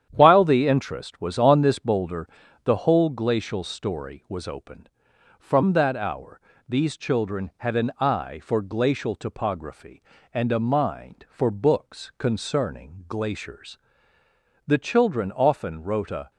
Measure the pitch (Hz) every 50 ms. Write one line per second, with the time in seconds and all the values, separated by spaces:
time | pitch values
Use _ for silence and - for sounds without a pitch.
0 | _ _ - - 147 160 175 202 190 156 139 123 139 147 135 135 - - 78 64
1 | - - _ _ 87 87 87 - 120 135 147 147 143 139 127 - _ 127 107 98
2 | 92 82 87 82 80 _ - - - - _ _ _ - 113 101 - 165 165 170
3 | 165 160 135 113 113 120 117 113 - - 107 98 85 - - - - 107 87 76
4 | 69 67 71 - _ _ 98 90 85 90 73 69 _ - - - - _ _ _
5 | _ _ _ _ _ _ _ _ _ _ - 175 190 196 180 160 147 135 131 117
6 | 104 92 71 67 67 - - _ _ _ _ _ _ - 120 135 156 151 - _
7 | - - 139 120 110 95 101 98 95 87 _ _ - 120 110 117 117 127 - -
8 | 135 139 123 90 67 65 71 80 - - 120 110 101 95 107 110 120 139 139 -
9 | - 120 101 _ - - _ - 117 107 95 82 78 73 - _ - - - _
10 | _ _ _ _ _ _ _ 123 120 120 117 113 113 120 135 147 143 101 69 62
11 | - 123 - _ - _ _ - 131 117 101 101 101 147 143 - - _ - -
12 | - - _ _ - 123 113 107 - - - 147 127 87 - - - 73 85 95
13 | 90 - 113 107 107 107 101 - - - - - - - - _ _ _ _ _
14 | _ _ _ _ _ _ _ _ _ _ _ _ _ - 143 143 - - - 233
15 | 247 220 143 117 98 95 - - 127 151 139 - - 92 80 80 80 92 107 107
16 | 98 - 90 76 73 - _